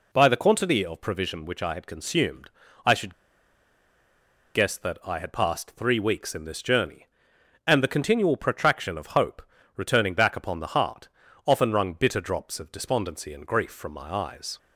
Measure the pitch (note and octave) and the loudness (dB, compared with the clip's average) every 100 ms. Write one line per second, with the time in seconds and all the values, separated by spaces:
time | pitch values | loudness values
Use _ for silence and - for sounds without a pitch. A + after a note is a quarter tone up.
0 | _ B2+ C#3 A#2+ F#3 A3 F#3 B2 F2+ E2 | _ 4 6 6 4 4 2 0 0 -6
1 | - F#2 F#2 F2 D#2+ F2+ F2 E2 - D#2+ | -6 -2 -4 -6 -10 -6 -4 -6 -10 -12
2 | - E3+ G2+ B1+ - _ - - - A2+ | -2 0 0 -4 -20 _ -20 -2 2 2
3 | G2+ - _ _ _ _ _ _ _ _ | 0 -14 _ _ _ _ _ _ _ _
4 | _ _ _ _ _ - G2+ - F#2 E2+ | _ _ _ _ _ 0 0 0 -8 -6
5 | - E2 E2+ - F2+ E2 - - A#2 A#2 | -6 -6 -6 -2 0 0 -10 -6 -2 0
6 | G#2 F#2 - E2+ D#2 - - B2+ D#2+ - | 0 -2 -6 -10 -10 -10 0 0 0 -8
7 | _ _ _ _ _ _ - D3 C3 D3+ | _ _ _ _ _ _ 2 4 4 0
8 | C#3+ A#3 F#3+ C3+ - - D#3 - - E2 | 2 2 4 2 0 2 0 0 -6 -8
9 | D2+ D3+ G#2+ - - _ _ - F#2+ B2 | 0 2 2 -4 -20 _ _ -10 2 2
10 | G2+ F2 A2 - - E2+ D#2+ D3+ A#2 - | 2 2 2 0 -6 -6 -2 0 -2 -4
11 | - _ - - - C#3 A#2+ G#2+ F#2+ E2 | -20 _ -20 -8 0 2 4 2 0 0
12 | C3 G#2 F2+ F2 - - D#2+ - - B2+ | 0 0 -4 -6 -4 -12 -12 -12 -2 -2
13 | F2 D2+ D#2 D2 - A2+ F#2+ - D#2+ D2 | -2 -8 -12 -12 -2 -2 -2 -10 -12 -12
14 | C#2+ G2 E2 - - - _ | -6 -6 -6 -10 -14 -14 _